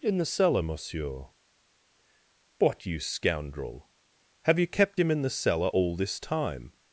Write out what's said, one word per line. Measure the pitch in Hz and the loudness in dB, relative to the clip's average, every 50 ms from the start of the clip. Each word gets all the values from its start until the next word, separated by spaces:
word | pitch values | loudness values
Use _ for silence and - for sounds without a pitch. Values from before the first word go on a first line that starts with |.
"In | - 208 196 | 0 2 2
the | 185 165 | 2 0
cellar, | - - - 190 180 135 98 | -2 2 2 4 4 4 2
monsieur." | 82 80 80 78 - - - 80 76 71 67 65 67 - _ _ _ _ _ _ _ _ _ _ _ _ _ _ _ _ _ _ _ _ _ _ _ _ _ _ | 0 0 -4 -6 -8 -8 -6 -4 -4 -4 -6 -8 -12 -16 _ _ _ _ _ _ _ _ _ _ _ _ _ _ _ _ _ _ _ _ _ _ _ _ _ _
"What, | 208 147 - _ - | 2 2 2 _ -6
you | 95 82 78 | -6 -6 -4
scoundrel! | - - - - - 90 82 76 73 71 69 71 67 60 58 - _ _ _ _ _ _ _ _ _ _ _ _ _ | -6 -8 -8 0 0 0 0 0 -6 -8 -8 -8 -8 -8 -10 -14 _ _ _ _ _ _ _ _ _ _ _ _ _
Have | - 165 170 | 2 4 4
you | 180 | 2
kept | - - - 202 196 _ - | 0 4 2 2 2 _ 0
him | 170 160 | 2 2
in | 156 151 | 2 0
the | 135 131 | 0 -2
cellar | - - - - 87 82 87 | -4 0 0 2 2 2 2
all | 92 - 95 92 87 85 | 2 4 4 2 2 2
this | 85 95 98 - - | -2 -2 -2 -4 -10
time?" | - - 156 160 147 95 69 64 60 73 _ _ _ _ | -6 -4 -2 -2 -2 -4 -4 -8 -12 -16 _ _ _ _